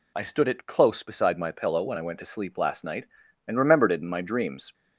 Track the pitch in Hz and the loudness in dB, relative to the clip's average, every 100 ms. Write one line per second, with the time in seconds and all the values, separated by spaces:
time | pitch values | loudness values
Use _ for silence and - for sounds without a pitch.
0 | _ - 104 - 131 - - - 131 - | _ -8 -4 0 0 0 -4 6 6 4
1 | - - 95 87 82 - 98 82 104 85 | -8 0 2 2 -6 -4 -2 0 -2 -6
2 | 82 82 - - 95 - 78 - 78 87 | -6 -6 -6 -6 -8 -2 -2 -2 -8 -10
3 | - _ _ _ - 117 143 160 110 85 | -10 _ _ _ -6 0 4 6 6 2
4 | 85 87 90 120 92 67 - _ _ | -2 -6 -4 -4 -4 -8 -16 _ _